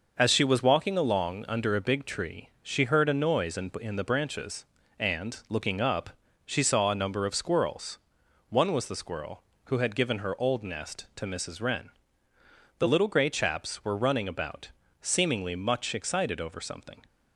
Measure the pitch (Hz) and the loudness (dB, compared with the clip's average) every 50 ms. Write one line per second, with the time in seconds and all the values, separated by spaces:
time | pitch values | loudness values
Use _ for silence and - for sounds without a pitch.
0 | _ _ _ - 127 120 - - 147 131 131 120 123 127 139 156 - 202 196 185 | _ _ _ 4 4 4 6 4 6 4 4 6 8 6 6 6 4 0 0 0
1 | 156 120 104 95 87 85 92 101 110 - 113 113 113 110 104 104 95 - 131 139 | 2 2 2 2 2 0 -4 -6 -6 -4 -4 0 0 2 0 2 2 0 -2 -2
2 | 139 - - - 92 80 90 92 - _ _ _ _ - - - 135 117 151 151 | -2 -8 -6 -6 -6 -6 -8 -12 -16 _ _ _ _ -6 0 0 2 4 4 4
3 | 151 147 143 139 147 160 165 120 87 82 82 90 92 90 - - 117 113 101 98 | 4 4 2 0 0 2 2 0 0 -2 -4 -4 -6 -6 -6 -8 -6 -4 -4 -4
4 | 95 - 120 139 151 135 - - - - - - - _ _ _ _ _ _ - | 0 0 0 0 0 -4 -6 -8 -8 -8 -10 -12 -12 _ _ _ _ _ _ -2
5 | 117 98 87 80 95 113 - - - _ 107 113 - 107 92 92 117 135 101 117 | -2 0 0 -2 -4 -8 -8 -10 -8 _ -4 0 0 0 0 2 0 0 0 -2
6 | - - - _ _ _ _ _ _ - - 147 139 - - 113 101 101 104 101 | -4 -6 -18 _ _ _ _ _ _ -4 -2 0 2 2 4 4 4 4 2 2
7 | 98 98 98 104 101 101 - - - - 175 165 113 76 - - - - - _ | 0 -2 0 -2 -2 0 -2 -4 -2 0 0 2 2 0 -4 -8 -12 -12 -14 _
8 | _ _ _ _ _ _ _ _ _ _ - 123 160 196 170 127 - - 98 - | _ _ _ _ _ _ _ _ _ _ 2 2 2 4 2 -2 -2 -4 -8 -10
9 | - - 87 78 76 - - - _ _ _ _ _ - 131 120 123 113 104 123 | -8 -8 -8 -8 -8 -10 -12 -14 _ _ _ _ _ -2 0 0 0 0 0 0
10 | 123 120 117 98 104 98 92 - 123 131 131 117 101 92 85 76 76 - - - | 0 0 0 -2 -2 -4 -2 0 0 0 0 0 -4 -6 -6 -6 -8 -10 -12 -14
11 | - - _ - 107 98 92 87 - - 82 87 110 123 120 78 - - _ _ | -16 -16 _ -8 -6 -4 -4 -6 -6 -8 -8 -4 -2 -2 -2 -2 -6 -14 _ _
12 | _ _ _ _ _ _ _ _ _ - - - - _ _ _ - 113 139 175 | _ _ _ _ _ _ _ _ _ -20 -20 -20 -20 _ _ _ 4 4 6 4
13 | 202 214 - 151 135 151 - - - 85 78 82 - - - - _ 107 104 101 | 4 4 4 2 2 4 2 0 0 0 0 -2 -6 -8 -12 -6 _ -2 0 2
14 | 120 131 139 120 101 92 85 - 82 71 - - - - - _ _ _ _ _ | 2 2 2 2 -2 -2 -4 -4 -6 -6 -6 -12 -16 -20 -20 _ _ _ _ _
15 | - - - - 180 170 127 101 92 90 87 90 98 117 123 120 - - - 104 | -4 -2 2 2 2 2 2 0 -2 -4 -4 -2 0 0 0 0 -2 -6 -6 -6
16 | - - - 185 185 131 104 - 82 80 - 85 - - - - - - - - | -4 -2 -2 -2 -2 -2 -2 -4 -6 -8 -8 -10 -10 -10 -12 -12 -14 -18 -18 -18
17 | - _ _ _ _ _ _ | -20 _ _ _ _ _ _